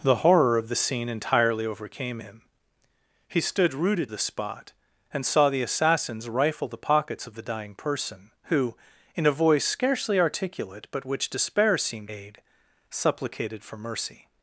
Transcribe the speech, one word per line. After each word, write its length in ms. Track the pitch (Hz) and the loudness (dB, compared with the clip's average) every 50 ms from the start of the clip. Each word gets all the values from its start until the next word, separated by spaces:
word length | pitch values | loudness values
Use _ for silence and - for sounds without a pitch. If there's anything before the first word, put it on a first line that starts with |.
| - | 4
The 180 | 135 127 104 | 4 2 6
horror 360 | - 165 185 175 139 120 117 | 6 6 6 8 6 4 2
of 100 | 113 110 | 0 0
the 80 | 110 117 | -2 -2
scene 340 | - - - 131 120 117 120 | -2 -2 -2 -2 -4 -4 -4
entirely 540 | 117 110 - - 135 123 117 117 113 110 110 | -6 -6 -2 2 4 4 4 4 2 0 -4
overcame 580 | 110 107 101 110 104 - - 135 123 120 113 | -4 -6 -8 -12 -14 -10 -8 -8 -8 -8 -10
him; 200 | 98 104 101 113 _ _ _ _ _ _ _ _ _ _ _ _ _ _ _ _ _ _ | -12 -14 -18 -20 _ _ _ _ _ _ _ _ _ _ _ _ _ _ _ _ _ _
he 140 | - 175 | -2 -2
stood 320 | - - - - 180 160 135 | -2 0 2 2 2 2 2
rooted 360 | 135 170 196 208 180 147 107 | 0 0 0 0 0 -2 -4
the 80 | 107 | -4
spot, 560 | 101 - - _ - 104 104 110 120 - - _ _ _ _ _ _ _ _ - | -6 -6 -6 _ -6 -6 -6 -8 -10 -14 -20 _ _ _ _ _ _ _ _ -6
and 120 | 139 135 | -6 -4
saw 220 | - - 165 147 | 2 4 6 6
the 140 | 143 139 135 | 6 4 0
assassins 680 | 127 - - - 156 160 165 151 - - 113 110 113 | -2 -2 0 2 4 4 4 2 0 -6 -8 -8 -8
rifle 400 | 120 110 127 143 156 151 - 143 | -4 0 2 2 2 0 -2 -6
the 80 | 120 117 | -8 -6
pockets 500 | - - - 151 151 147 - 117 - - | -8 0 2 2 2 2 -2 -10 -10 -10
of 100 | 120 107 | -12 -12
the 120 | 113 104 | -12 -8
dying 260 | - 113 110 107 104 98 | -6 -6 -6 -8 -10 -14
person, 580 | - - 151 143 135 - - 104 92 98 110 _ _ _ - | -8 -4 -4 -4 -4 -6 -10 -10 -14 -18 -20 _ _ _ 0
who, 260 | 170 143 131 117 113 _ - - _ _ _ _ _ | 0 2 2 0 -4 _ -20 -20 _ _ _ _ _
in 100 | - 156 | 2 2
a 60 | 151 | 2
voice 320 | 139 143 165 160 156 143 - | 4 4 4 6 6 4 2
scarcely 560 | - - - 247 269 269 - - - 202 190 | -2 -2 0 0 0 0 -2 -2 0 2 2
articulate, 680 | 175 156 - - 196 180 - - 113 95 95 107 - _ | 2 2 0 -4 -6 -6 -4 -6 -8 -8 -8 -14 -14 _
but 140 | - 135 - | -8 -8 -4
which 240 | 127 135 131 - - | -4 -4 -4 -4 -6
despair 480 | - - - - _ 202 214 220 190 | -4 -6 -6 -2 _ 2 2 4 2
seemed 340 | 151 - - - 110 104 104 | 0 -2 -6 -6 -8 -12 -12
aid, 280 | 107 101 101 101 104 - _ _ _ _ _ _ _ _ _ _ | -12 -12 -14 -16 -20 -20 _ _ _ _ _ _ _ _ _ _
supplicated 760 | - - - 160 - - 139 120 - - 120 104 110 104 - | -12 0 0 0 0 0 -6 -8 -4 -6 -6 -6 -6 -10 -12
for 140 | - - | -14 -14
mercy. 500 | 107 107 117 113 - - - - - _ _ _ _ | -10 -8 -8 -8 -8 -8 -10 -12 -18 _ _ _ _